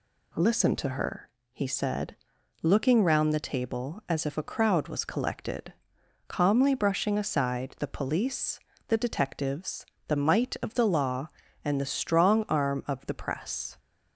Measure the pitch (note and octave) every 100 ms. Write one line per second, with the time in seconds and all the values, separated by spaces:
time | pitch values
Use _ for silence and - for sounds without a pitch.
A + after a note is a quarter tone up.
0 | _ _ _ - F#3+ A3+ - - F3 C3
1 | - - - _ _ - C3 - C3+ B2+
2 | D3 - _ _ _ _ D#3+ G#3 B3+ A#3+
3 | F3+ D#3 D3+ D3+ - B2+ B2+ B2 C3 F#3
4 | - D#3+ D3 - - - A3 F3 - -
5 | - - - - - - - - _ _
6 | _ _ _ - F3+ A3+ C#4 C4 G3+ F#3+
7 | - G#3 G3+ D#3 B2 B2 C3 - D3 -
8 | C3+ D#3+ B3+ - - - _ _ _ A3
9 | A#3+ - F3 - C3+ C#3+ - - - _
10 | - D3 C#3+ G3 B3 - A3 - A3 E3
11 | C3+ B2+ D#3+ _ _ _ D3 C#3 C#3 -
12 | - E3 F3+ A3 - D3+ C#3 C#3 - C3+
13 | - C#3 - - - - - - _ _
14 | _